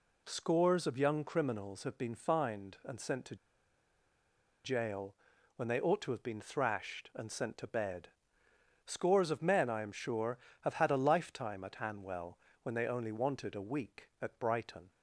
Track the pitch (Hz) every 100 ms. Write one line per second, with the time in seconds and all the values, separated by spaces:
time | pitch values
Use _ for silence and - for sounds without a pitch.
0 | _ _ - - - 165 175 180 156 123
1 | 139 151 147 170 143 107 98 98 139 -
2 | 120 113 - 160 131 104 98 - - 120
3 | - 131 - 104 _ _ _ _ _ _
4 | _ _ _ _ _ _ - 123 113 98
5 | 98 _ _ _ _ - 117 123 165 -
6 | - 117 - 107 - - 123 101 - -
7 | - - 110 - 117 - 113 117 101 90
8 | - _ _ _ _ _ _ _ - -
9 | 180 196 165 151 165 196 123 110 107 -
10 | - 113 113 123 - - - - 156 135
11 | 139 170 - - 117 98 95 - 110 104
12 | 95 90 87 - _ _ 135 117 117 123
13 | 110 110 135 135 104 101 98 143 107 -
14 | - _ 117 _ 120 117 - 87 90 _